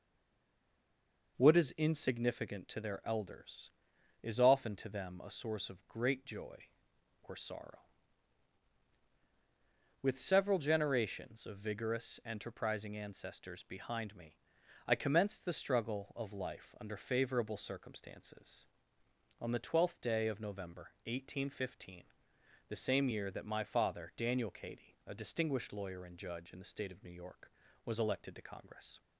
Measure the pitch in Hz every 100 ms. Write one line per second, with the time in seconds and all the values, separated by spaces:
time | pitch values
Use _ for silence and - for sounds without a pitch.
0 | _ _ _ _ _ _ _ _ _ _
1 | _ _ _ - 135 160 147 - 156 156
2 | - 120 120 - 107 101 - 117 104 98
3 | - 113 98 - - - - _ _ _
4 | _ _ - 110 123 139 113 101 104 104
5 | 92 90 95 - 113 107 - 92 _ 113
6 | 123 135 - 107 76 - - _ _ _
7 | _ _ - 92 - 92 - - _ _
8 | _ _ _ _ _ _ _ _ _ _
9 | _ _ _ _ _ _ _ _ _ _
10 | 135 131 - 190 196 190 143 160 151 131
11 | 107 - - 113 - 98 107 104 113 113
12 | - - 113 110 117 - 113 107 107 104
13 | 104 98 95 - 90 87 - 92 - 117
14 | 107 98 80 _ _ _ - - - 123
15 | 135 151 208 - - 160 - 123 110 104
16 | 101 - 104 101 87 78 - - 107 104
17 | - 127 131 127 110 104 - 95 - -
18 | - - - - - - - _ _ _
19 | _ _ _ _ 120 120 - 160 175 -
20 | 120 110 110 104 104 95 85 85 82 _
21 | - 123 131 - 139 - 131 - - 90
22 | - _ _ _ _ - _ 104 - 135
23 | 135 110 98 98 104 107 107 120 104 90
24 | 85 - 117 127 113 - 90 110 - _
25 | - 104 107 - 160 131 - 104 98 92
26 | 90 87 92 85 85 92 90 - 98 90
27 | 87 87 87 - - _ - _ - 110
28 | 107 98 - 85 - - - - - -
29 | _